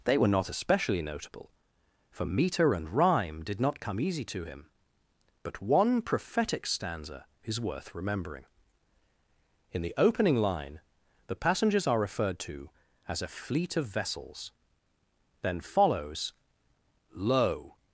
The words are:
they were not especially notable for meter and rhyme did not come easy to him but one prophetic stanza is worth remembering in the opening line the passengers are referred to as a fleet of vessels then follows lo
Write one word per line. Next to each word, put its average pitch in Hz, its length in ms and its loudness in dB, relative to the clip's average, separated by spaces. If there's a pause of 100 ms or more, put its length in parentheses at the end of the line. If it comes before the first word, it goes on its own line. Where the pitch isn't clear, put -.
they - 140 4
were 120 100 6
not 95 220 4
especially - 520 0
notable - 500 -10 (580)
for - 160 -4
meter 139 480 4
and 78 160 -2
rhyme 101 540 2
did 101 160 -6
not 135 200 0
come 95 200 -4
easy 160 260 -2
to 87 200 -6
him 71 240 -14 (720)
but - 180 -8
one 202 400 4
prophetic - 640 -2
stanza 76 600 -6 (180)
is 113 160 -4
worth 87 360 -6
remembering 87 500 -4 (1300)
in 85 100 -2
the 85 160 -4
opening 202 400 4
line 78 420 0 (480)
the 95 80 -4
passengers 196 520 2
are 120 120 4
referred 101 400 0
to 71 300 -10 (380)
as 85 140 -4
a 90 60 -4
fleet - 500 -4
of 143 100 0
vessels 95 640 -6 (920)
then 90 200 -2
follows 92 720 0 (800)
lo 95 640 2 (180)